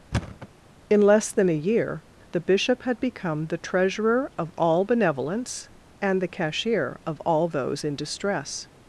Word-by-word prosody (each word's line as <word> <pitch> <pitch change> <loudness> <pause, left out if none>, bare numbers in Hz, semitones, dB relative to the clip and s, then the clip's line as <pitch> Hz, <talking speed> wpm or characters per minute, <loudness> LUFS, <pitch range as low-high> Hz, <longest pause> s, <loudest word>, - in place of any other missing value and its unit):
In 210 0 +6
less 210 +1 +6
than 195 -5 +3
a 155 -2 0
year 200 -4 0 0.3
the 175 - -2
Bishop 195 +9 +2
had 250 -2 -2
become 160 - -3
the 170 0 -4
treasurer 215 - +1
of 165 - -5
all 165 +2 +3
benevolence 205 - -1 0.3
and 190 -1 +2
the 180 - -2
cashier 175 +8 -2
of 160 -3 -5
all 170 +1 +2
those 145 -2 -4
in 145 -2 -3
distress. 150 +2 -4
185 Hz, 150 wpm, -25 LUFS, 160-215 Hz, 0.3 s, In